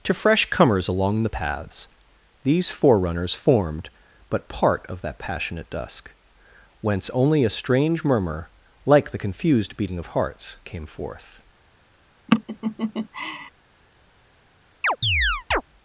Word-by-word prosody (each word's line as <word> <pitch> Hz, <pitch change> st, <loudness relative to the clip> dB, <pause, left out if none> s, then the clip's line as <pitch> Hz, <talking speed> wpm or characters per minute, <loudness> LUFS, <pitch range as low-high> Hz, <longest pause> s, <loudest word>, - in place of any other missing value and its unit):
To 190 Hz, -, +2 dB
fresh 215 Hz, +4 st, +4 dB
comers 95 Hz, -7 st, +4 dB
along 95 Hz, +4 st, 0 dB
the 110 Hz, -, 0 dB
paths, 105 Hz, -, -6 dB, 0.5 s
these 170 Hz, +7 st, +2 dB
forerunners 90 Hz, -3 st, +3 dB
formed 90 Hz, -, +1 dB, 0.4 s
but -, -, -3 dB
part -, -, +1 dB
of 90 Hz, -1 st, -11 dB
that -, -, -8 dB
passionate -, -, -6 dB
dusk, -, -, -10 dB, 0.7 s
whence 105 Hz, -3 st, -1 dB
only 135 Hz, +3 st, +3 dB
a 115 Hz, -, +3 dB
strange 145 Hz, -, +1 dB
murmur, 90 Hz, -, -1 dB, 0.3 s
like 145 Hz, 0 st, +6 dB
the -, -, -7 dB
confused 105 Hz, -, 0 dB
beating 90 Hz, -4 st, -4 dB
of 80 Hz, -, -10 dB
hearts, -, -, -4 dB
came 85 Hz, -4 st, -11 dB
forth. 80 Hz, -, -13 dB
105 Hz, 105 wpm, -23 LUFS, 90-140 Hz, 0.7 s, like